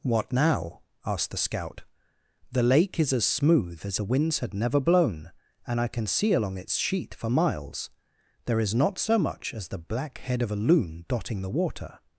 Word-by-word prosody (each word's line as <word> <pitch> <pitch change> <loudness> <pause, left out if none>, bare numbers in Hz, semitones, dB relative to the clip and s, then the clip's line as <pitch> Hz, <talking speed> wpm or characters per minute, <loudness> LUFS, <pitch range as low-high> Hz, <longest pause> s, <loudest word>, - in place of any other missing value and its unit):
"What 115 -1 0
now?" 130 - +1 0.2
asked - - -1
the - - -8
scout; - - -3 0.7
"the 125 - +1
lake 155 +10 +4
is 150 -4 +3
as 120 -6 +3
smooth 135 - +2
as 100 0 -1
the 105 - -1
winds 145 +8 +1
had 120 -4 -5
never 120 +8 +1
blown, 130 - +2 0.4
and 120 0 -1
I 120 - +1
can 115 -2 -4
see 205 - +2
along 100 -4 0
its 95 +1 -1
sheet 190 -2 -1
for 115 - -6
miles; 120 - -1 0.6
there 115 -2 0
is 110 -2 +1
not 150 - +2
so 225 +1 +3
much 165 - -3
as 105 -6 -7
the - - -7
black 120 - -6
head 125 -1 -3
of 115 -3 -1
a - - -2
loon 100 - +2
dotting 115 -4 -3
the 95 - -5
water." - - -3
120 Hz, 195 wpm, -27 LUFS, 100-150 Hz, 0.7 s, lake